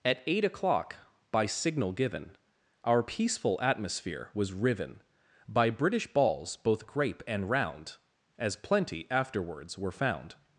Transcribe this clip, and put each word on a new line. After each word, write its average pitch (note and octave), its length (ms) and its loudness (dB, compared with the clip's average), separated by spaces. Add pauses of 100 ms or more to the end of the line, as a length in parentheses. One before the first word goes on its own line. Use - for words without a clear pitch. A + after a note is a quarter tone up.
At C3 220 0
eight G3+ 180 0
o'clock, F3 520 0 (340)
by A2 160 4
signal C3 460 0
given, F#2+ 440 -4 (480)
Our A#2 200 4
peaceful - 580 0
atmosphere F2+ 720 -2
was G2+ 160 0
riven F#2+ 520 -2 (440)
By A#2 220 4
British B2+ 380 0
balls, E2 500 2
both A2 300 2
grape C#3 420 -2
and G2+ 220 -2
round, D#2+ 480 -2 (400)
As G#2+ 180 0
plenty F3 540 0
afterwards F2 680 -2
were F#2+ 140 -2
found. E2 440 -4 (220)